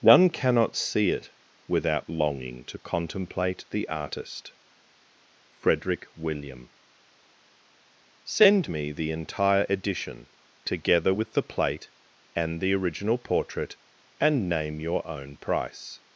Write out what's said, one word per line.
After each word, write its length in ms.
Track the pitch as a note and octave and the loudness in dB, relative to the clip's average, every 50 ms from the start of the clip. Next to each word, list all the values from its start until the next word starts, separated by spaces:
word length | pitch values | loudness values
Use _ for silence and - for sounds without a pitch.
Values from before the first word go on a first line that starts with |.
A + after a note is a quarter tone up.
One 300 | - A2 A#2 D#3+ F#3 F3 | 10 8 8 10 8 4
cannot 440 | - - - B2+ B2 A#2+ A2+ - - | 2 2 2 2 4 4 2 2 -2
see 360 | - - - - G#2+ G#2+ F#2 | -6 -8 -2 0 2 2 4
it 200 | D#2+ - - - _ _ _ _ _ _ _ | 2 0 -4 -12 _ _ _ _ _ _ _
without 420 | - F2 E2 D#2 E2 D#2 D2 - - | 0 0 0 2 2 0 0 -2 -4
longing 560 | E2+ D#2+ D2+ D2+ C#2+ C2+ B1+ B1 B1 B1 - | 0 0 0 0 0 -4 -8 -10 -12 -12 -12
to 140 | - - - | -14 -14 -14
contemplate 880 | _ - - E2+ E2+ E2 - G2 F#2 F2 - F#2 F2+ F#2 F#2 - - _ | _ -4 -2 -2 -2 -4 -4 -6 -8 -6 -4 -2 -2 -2 -2 -6 -10 _
the 180 | - G#2+ - | -4 -4 -4
artist. 680 | - D#2+ D#2 D2+ D2 - - - - - - _ - _ _ _ _ _ _ _ _ _ _ _ _ _ _ _ _ _ _ _ | -4 -4 -6 -6 -6 -8 -10 -10 -12 -14 -16 _ -18 _ _ _ _ _ _ _ _ _ _ _ _ _ _ _ _ _ _ _
Frederick 600 | _ _ _ - F#2 E2 D2+ - F#2 F2+ - - - _ | _ _ _ 2 2 2 2 2 -2 -4 -4 -4 -20 _
William. 560 | E2 D#2+ D#2+ D#2 D2 C#2+ C#2 C2 B1+ B1 A#1+ _ _ _ _ _ _ _ _ _ _ _ _ _ _ _ _ _ _ _ _ _ _ _ _ _ _ _ _ _ _ _ | -6 -4 -4 -4 -4 -8 -10 -12 -14 -16 -20 _ _ _ _ _ _ _ _ _ _ _ _ _ _ _ _ _ _ _ _ _ _ _ _ _ _ _ _ _ _ _
Send 480 | - - - G#3+ G3 G#3 G3+ E3 - | -10 2 6 6 6 6 4 2 0
me 240 | E2 D2+ D2 D2 D2 | -2 -2 -2 -2 -2
the 180 | D#2+ D#2+ D#2 | -2 -2 -2
entire 540 | D#2+ D#2+ D#2+ - - - G2 G2 G2 G2 - - | -2 -4 -4 -8 -2 0 2 4 4 2 2 2
edition 580 | G2 G2 - G2+ F#2 - - - B1 A1+ A#1 _ _ _ _ _ _ _ _ | 0 -2 0 -4 -4 -4 -6 -10 -12 -14 -18 _ _ _ _ _ _ _ _
together 480 | - F#2+ E2+ - G2 F2 E2+ E2 F#2+ | -6 -6 -2 2 4 4 4 4 2
with 220 | F#2+ G#2 A2+ - - | 2 2 -2 -2 -2
the 100 | C#3+ - | -4 -4
plate 460 | - - - D#2+ C#2+ D2+ D#2 - - _ _ _ _ _ _ _ _ _ | -2 -2 -2 -2 -2 -2 -6 -12 -20 _ _ _ _ _ _ _ _ _
and 260 | E2+ E2+ E2 E2 E2 | -4 -2 -2 -2 -2
the 140 | F#2 F#2+ F#2+ | -2 0 0
original 420 | G2 F#2 F2 D#2+ - G2 G#2+ A#2 | 0 0 -2 -4 -4 -2 -2 -2
portrait 600 | B2 - - F#2 E2 D2+ - - E2 D2+ - - _ _ _ _ _ _ _ _ _ | -2 -2 -2 -2 0 0 -2 -6 -6 -6 -6 -8 _ _ _ _ _ _ _ _ _
and 280 | D3+ D#3 D#3 B2+ G2 | 0 2 2 0 0
name 320 | F2 E2+ D#2+ D2+ D#2 D2+ D2+ | 0 0 -2 -2 -4 -6 -6
your 260 | D#2 E2 F2 F2 - | -4 -2 -2 -2 -4
own 300 | E2+ D#2+ C#2+ C#2 C#2 D2 | -4 -8 -8 -10 -12 -14
price. 640 | - - - F2+ D2+ C2 - - - - - - - _ _ _ | -12 -4 -2 -2 -2 -2 -6 -10 -16 -18 -18 -18 -20 _ _ _